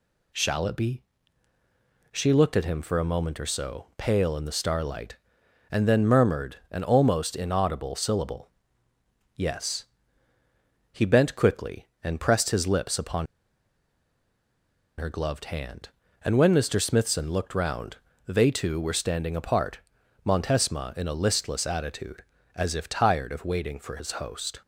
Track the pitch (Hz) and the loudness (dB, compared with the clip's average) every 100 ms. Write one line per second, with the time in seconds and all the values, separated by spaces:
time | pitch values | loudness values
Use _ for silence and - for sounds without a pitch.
0 | _ _ _ - - 73 95 - 113 127 | _ _ _ -4 -2 0 -2 -2 -4 -4
1 | _ _ _ _ _ _ _ _ _ _ | _ _ _ _ _ _ _ _ _ _
2 | _ - 139 135 151 101 85 78 - 85 | _ -2 4 6 6 4 0 -4 -2 0
3 | 82 85 82 71 71 - 67 - - - | 2 0 0 -4 -6 -6 -6 -10 -14 -6
4 | - 104 87 76 78 - - 82 76 62 | 0 2 2 0 -4 -4 -2 -2 -2 -6
5 | 62 - _ _ _ _ _ 107 107 110 | -12 -16 _ _ _ _ _ 0 4 4
6 | 107 127 117 73 67 - _ - 87 127 | 6 6 4 2 -6 -12 _ -8 4 4
7 | 139 82 78 - 87 92 92 76 69 71 | 6 2 -2 -4 -2 0 0 -2 -8 -6
8 | - 104 67 57 - _ _ _ _ _ | -2 -2 -2 -8 -12 _ _ _ _ _
9 | _ _ _ - 90 65 - - - _ | _ _ _ -4 -4 -2 -6 -8 -10 _
10 | _ _ _ _ _ _ _ _ _ - | _ _ _ _ _ _ _ _ _ -2
11 | 98 117 139 - 107 - 55 50 _ _ | 4 6 4 4 2 2 -10 -12 _ _
12 | 85 82 - 117 - 107 90 95 - - | -6 -2 2 2 2 0 2 0 0 -6
13 | - 85 80 _ _ _ _ _ _ _ | -4 -4 -6 _ _ _ _ _ _ _
14 | _ _ _ _ _ _ _ _ _ - | _ _ _ _ _ _ _ _ _ -10
15 | 80 78 76 73 - 80 62 62 - _ | -8 -4 -4 -4 -8 -8 -8 -14 -20 _
16 | _ _ - 117 170 170 - 101 - 107 | _ _ 2 6 6 6 2 0 2 2
17 | - - 76 92 - 95 85 62 53 - | 2 -4 -2 -2 -2 -2 -2 -4 -8 -14
18 | _ _ - 95 117 - 90 80 80 80 | _ _ -2 2 2 2 -2 0 -2 -2
19 | - 85 82 82 - 107 58 - _ _ | -2 -2 -2 -4 0 -2 -2 -8 _ _
20 | _ _ 98 95 - 131 - 78 64 - | _ _ 0 2 2 0 2 -2 -6 -6
21 | 85 76 104 - - 71 - 85 73 - | -6 0 0 0 -2 -4 -2 -4 -6 -8
22 | 65 - _ _ _ - 90 82 - - | -12 -14 _ _ _ -4 -2 -2 -6 2
23 | 110 82 62 71 87 90 76 71 - 69 | 2 2 -2 -6 -2 -2 -4 -8 -10 -10
24 | 73 - 55 - - - | -10 -8 -10 -8 -10 -10